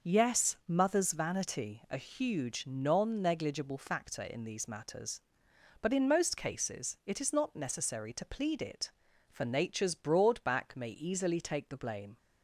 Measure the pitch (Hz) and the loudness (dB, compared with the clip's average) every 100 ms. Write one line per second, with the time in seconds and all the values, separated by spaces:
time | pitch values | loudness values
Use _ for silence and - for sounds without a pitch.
0 | 175 202 233 233 - - - 170 190 202 | 4 4 6 4 0 -2 0 4 4 4
1 | 185 156 160 190 185 - 104 104 - - | 2 0 0 0 -2 -4 -6 -10 -8 -8
2 | - - 254 190 123 - 131 131 139 175 | -8 -4 0 0 0 -4 -6 -2 4 4
3 | 220 220 180 165 151 143 139 135 - - | 4 2 2 2 0 -2 -6 -8 -6 -6
4 | - - 98 117 110 110 - 107 - 117 | -6 -8 -8 -6 -8 -8 -8 -8 -10 -10
5 | 113 - _ _ _ _ - - 226 269 | -10 -10 _ _ _ _ -20 -4 0 4
6 | 262 320 339 - - - - - - - | 6 6 4 0 -4 -4 -6 -4 -8 -8
7 | - 202 277 294 302 - 135 - 139 117 | -8 -2 2 2 0 -4 -6 -2 -2 -4
8 | 110 - - - 311 311 - - - _ | -6 -8 -8 -4 -2 -2 -6 -6 -8 _
9 | _ _ _ - 120 131 180 - 190 160 | _ _ _ -4 0 2 0 0 0 0
10 | 147 170 214 233 131 127 - 131 120 - | 2 6 6 4 0 0 -2 -8 -8 -6
11 | 165 185 185 170 - 147 - 135 123 104 | -4 0 0 0 -2 -4 -4 -8 -6 -6
12 | 101 110 _ _ | -10 -18 _ _